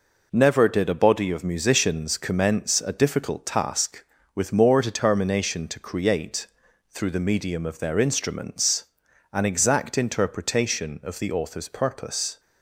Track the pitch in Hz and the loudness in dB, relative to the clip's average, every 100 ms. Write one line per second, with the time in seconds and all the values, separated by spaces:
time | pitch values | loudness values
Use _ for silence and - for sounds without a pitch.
0 | _ _ _ 110 139 139 110 104 92 82 | _ _ _ 4 6 6 4 4 0 4
1 | 107 104 98 82 90 85 95 131 98 80 | 4 4 0 -2 -2 0 2 2 2 -2
2 | 78 - - 92 98 104 - - - - | -4 -6 -2 2 2 2 0 -2 -2 0
3 | 143 139 - - - 113 78 - - - | 2 2 -4 -8 -2 -2 -2 -4 -6 -8
4 | _ _ _ - 95 101 117 131 117 - | _ _ _ -6 -2 4 6 6 2 0
5 | 113 101 95 98 95 87 78 - - 90 | 2 2 0 0 -2 -6 -8 -10 -8 -2
6 | 98 90 80 - - _ _ _ _ - | 0 0 -4 -10 -12 _ _ _ _ -6
7 | 101 87 90 104 92 85 82 - 80 85 | -4 -2 0 0 -2 -4 -6 -6 -2 0
8 | 135 135 - 76 - - - - - _ | 0 0 -4 -8 -12 -4 -2 -2 -8 _
9 | _ _ _ 98 101 87 113 139 - - | _ _ _ -2 -2 0 2 2 0 -4
10 | 120 - 95 - - 120 117 - 80 73 | -2 0 -2 -2 -2 0 0 -4 -6 -10
11 | 76 - 104 87 78 - - - 131 - | -10 -6 -4 -4 -6 -10 -12 -4 -4 -4
12 | - - - - _ _ | -10 -6 -8 -10 _ _